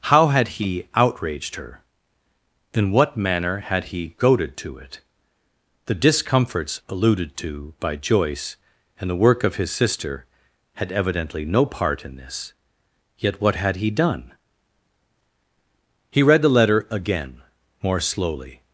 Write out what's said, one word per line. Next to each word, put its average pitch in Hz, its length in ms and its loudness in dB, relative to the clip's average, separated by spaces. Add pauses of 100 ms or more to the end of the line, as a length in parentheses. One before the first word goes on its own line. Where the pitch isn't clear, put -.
How 156 220 6
had 139 200 2 (120)
he 92 360 -4
outraged 90 600 0
her? 62 280 -16 (880)
In 101 180 0
what 135 260 2
manner 92 420 -2
had 92 280 -4
he 85 320 -8
goaded 117 400 2
to 67 200 -12
it. - 220 -20 (880)
The 113 80 -2
discomforts 123 920 0
alluded 92 500 0
to 73 420 -10
by 78 160 -4
Joyce, 78 600 -2 (440)
and 92 100 -6
the 90 60 -2
work 117 280 4
of 92 120 0
his - 160 -4
sister, 73 540 -4 (500)
had 95 160 -6
evidently 85 540 -4
no 110 200 2
part 76 400 -4
in 67 100 -14
this; - 380 -16 (640)
yet 101 220 -2
what 104 140 4
had 92 220 -2
he 107 120 -2
done? 107 440 -2 (1800)
He 139 120 2
read 151 180 6
the 151 80 4
letter 110 420 4
again, 85 500 -4 (420)
more 92 180 0
slowly. 73 600 -6 (140)